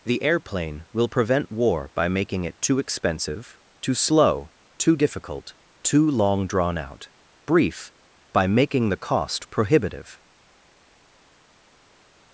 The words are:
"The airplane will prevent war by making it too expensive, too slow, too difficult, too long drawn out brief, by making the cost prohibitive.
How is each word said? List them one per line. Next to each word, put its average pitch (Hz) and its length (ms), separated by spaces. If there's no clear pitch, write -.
"The 120 200
airplane 87 680
will 117 160
prevent 123 440
war 104 420
by 85 140
making 95 360
it 82 180
too 135 180
expensive, - 800
too 127 120
slow, 107 580
too 160 180
difficult, - 600
too 151 260
long 101 380
drawn 87 300
out 67 320
brief, 143 480
by 95 140
making 120 420
the 92 80
cost - 540
prohibitive. 95 720